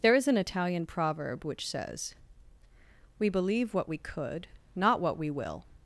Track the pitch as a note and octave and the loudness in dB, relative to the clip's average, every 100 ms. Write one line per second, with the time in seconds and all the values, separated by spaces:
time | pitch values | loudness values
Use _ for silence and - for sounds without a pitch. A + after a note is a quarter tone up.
0 | A3+ C4 C4+ A#3 F#3 F#3 F3+ F3 E3 - | 8 6 6 2 2 0 0 -2 -4 0
1 | D#3 D#3 D3 C#3+ D#3 - - C3+ - - | 0 0 -6 -6 -8 -6 -6 -6 -8 -8
2 | - - - - - - - - - - | -10 -12 -20 -20 -20 -20 -20 -20 -20 -20
3 | - - G#3 F#3+ F#3 A3+ A#3 F#3 - D#3 | -20 -2 0 2 2 0 0 -2 -2 -6
4 | - - C3+ D3+ - - - F3+ G3+ B3 | -8 -6 -6 -8 -12 -20 -12 2 2 4
5 | E3+ - D3+ C#3+ E2+ D#2 - - | 0 0 -4 -4 -6 -8 -14 -20